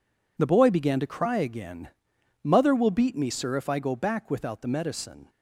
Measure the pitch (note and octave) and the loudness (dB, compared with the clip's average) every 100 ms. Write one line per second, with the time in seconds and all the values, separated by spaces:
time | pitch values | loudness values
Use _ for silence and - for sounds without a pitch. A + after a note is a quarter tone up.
0 | _ _ _ - C#3+ F#3 B3+ F3 C#3+ C3+ | _ _ _ -2 2 6 6 4 0 0
1 | C#3+ - A#3 A#3+ C3 A2+ F2+ F2 E2+ _ | -4 -4 -2 0 -2 -6 -10 -12 -14 _
2 | _ _ _ _ D3 F#3+ C#4+ C4 A#3 F#3+ | _ _ _ _ 4 4 6 2 2 2
3 | B3 D3 B2+ - B2+ C3+ C#3 C#3+ C#3 B2+ | 0 0 -4 -4 -4 -4 -2 -2 -2 -2
4 | G3 A3+ - C#3 B2 A2 B2 C#3 E3+ A#2 | -2 -4 -6 -6 -6 -8 -4 -4 -4 -8
5 | - C#2+ C#2 _ | -12 -16 -20 _